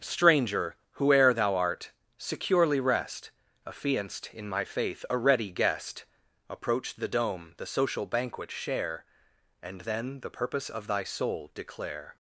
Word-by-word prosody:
"Stranger, 145 Hz, -, +4 dB, 0.2 s
whoe'er 140 Hz, -2 st, +7 dB
thou 105 Hz, -5 st, +2 dB
art, 90 Hz, -1 st, -1 dB, 0.3 s
securely 170 Hz, -7 st, +2 dB
rest, 130 Hz, -1 st, 0 dB, 0.4 s
Affianced 130 Hz, -9 st, -3 dB
in 105 Hz, -2 st, -9 dB
my 100 Hz, 0 st, -1 dB
faith, -, -, -3 dB
a 125 Hz, -, +2 dB
ready 125 Hz, -5 st, +4 dB
guest; 90 Hz, -, -1 dB, 0.4 s
Approach -, -, -2 dB
the -, -, -3 dB
dome, 90 Hz, -8 st, -2 dB
the -, -, -8 dB
social 135 Hz, 0 st, 0 dB
banquet 120 Hz, 0 st, -3 dB
share, 80 Hz, 0 st, -3 dB, 0.6 s
And 95 Hz, -1 st, -10 dB
then 115 Hz, +7 st, -4 dB
the -, -, -8 dB
purpose 130 Hz, +2 st, -3 dB
of 110 Hz, -1 st, -7 dB
thy 100 Hz, -1 st, 0 dB
soul -, -, -4 dB
declare." -, -, -8 dB
120 Hz, 135 wpm, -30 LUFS, 100-135 Hz, 0.6 s, whoe'er